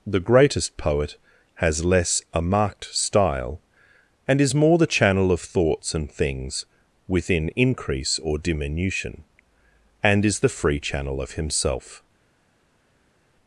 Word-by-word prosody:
The 100 -2 -1
greatest 120 -1 +4
poet 75 0 -3 0.4
has 80 +1 0
less 90 -1 +3
a 85 - 0
marked 100 +3 -1
style 65 -2 0 0.7
and 135 +1 +3
is 140 -1 +3
more 155 +3 +5
the 165 - +4
channel 95 -6 +3
of 90 - 0
thoughts - - -1
and 80 -4 -5
things 65 -1 -4 0.4
within 85 -3 -1
increase 120 - 0
or 75 0 -3
diminution 80 +3 -4 0.8
and 100 0 +4
is 105 -3 +2
the - - +1
free 70 - 0
channel 70 -2 -5
of - - -9
himself. 80 -2 -3
90 Hz, 125 wpm, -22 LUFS, 75-105 Hz, 0.8 s, more